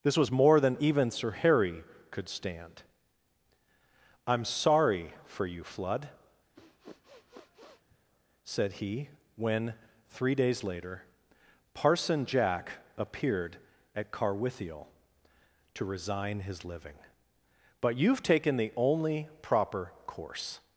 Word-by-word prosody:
This 145 +1 +3
was 145 -6 +4
more 145 +4 +8
than 130 -3 +3
even 145 -5 +3
Sir 115 +1 -3
Harry 90 - +3 0.3
could - - -8
stand. 85 -3 -9 1.4
"I'm 120 -1 +2
sorry 125 - +3
for 100 - -5
you, 85 -1 -10
Flood," - - -5 2.3
said 100 - -2
he, 110 +9 -6 0.3
when, 110 +1 -1 0.3
three 130 +4 0
days 125 -2 +1
later, 90 -1 -8 0.7
Parson 160 -2 +2
Jack 115 -9 0 0.2
appeared 85 -2 -3 0.4
at 105 0 -6
Carwithiel 100 -6 -4 0.9
to - - -4
resign 100 +2 -4
his 95 -3 -10
living. 85 -2 -12 0.8
"But 120 0 +1
you've 245 - +3
taken 155 -5 +4
the 110 -2 -1
only 155 +4 +1
proper - - 0
course. - - -9
115 Hz, 105 wpm, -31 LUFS, 95-145 Hz, 2.3 s, more